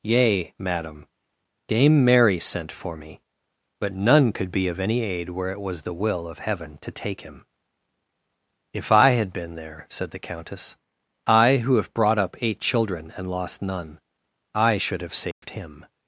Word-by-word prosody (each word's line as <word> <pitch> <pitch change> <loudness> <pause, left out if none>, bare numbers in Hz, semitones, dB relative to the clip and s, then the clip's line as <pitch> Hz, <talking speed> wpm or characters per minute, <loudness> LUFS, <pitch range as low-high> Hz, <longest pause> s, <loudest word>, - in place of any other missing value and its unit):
"Yea, 110 -5 +2
madam. 85 -5 -5 0.6
Dame 140 +5 +5
Mary 120 -7 +6
sent - - -3
for 85 -1 -9
me, 80 0 -16 0.6
but 100 -1 -3
none 120 +5 +5
could 95 -1 -5
be 95 0 0
of 90 +1 -4
any 110 +6 0
aid 90 -5 -4
where 95 +1 -4
it 100 +1 -8
was 90 -5 -6
the 90 - -6
will 90 -2 -2
of 85 - -12
Heaven 80 -8 -6
to - - -8
take - - -6
him." - - -16 1.3
"If - - -2
I 110 +5 +9
had 110 -7 0
been 85 -1 -8
there," 80 -2 -13
said - - -5
the - - -10
Countess, - - -6 0.5
"I 115 +4 +7
who 130 +1 +1
have 110 - 0
brought 110 -1 +3
up 100 -3 -1
eight 110 -3 -2
children 95 -10 -1
and 90 0 -7
lost 90 0 -4
none, 90 -5 -7 0.6
I 110 0 +4
should 95 -2 -2
have 85 -2 -9
saved - - -2
him! - - -13
95 Hz, 175 wpm, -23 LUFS, 85-110 Hz, 1.3 s, I